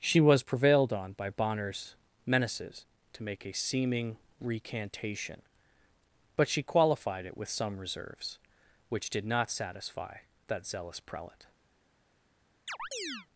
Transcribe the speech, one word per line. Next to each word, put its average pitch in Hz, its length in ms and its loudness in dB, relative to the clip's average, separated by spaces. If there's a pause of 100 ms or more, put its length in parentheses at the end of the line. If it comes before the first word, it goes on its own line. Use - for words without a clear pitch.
She - 160 6
was 147 220 10
prevailed 139 500 6
on 98 240 -4
by 98 140 -4
Bonner's 104 640 -2 (320)
menaces 123 640 -2 (260)
to - 100 -12
make 104 220 -6
a 98 80 -8
seeming 120 640 0 (220)
recantation; 110 1040 -6 (920)
but 151 140 4
she 147 140 -2
qualified 120 640 2
it - 100 -10
with 107 140 -8
some 104 280 -4
reserves, - 640 -10 (480)
which - 220 -4
did 104 160 -4
not 117 260 0
satisfy 95 680 -10 (280)
that 92 180 -4
zealous 87 360 -8
prelate. - 460 -14 (1900)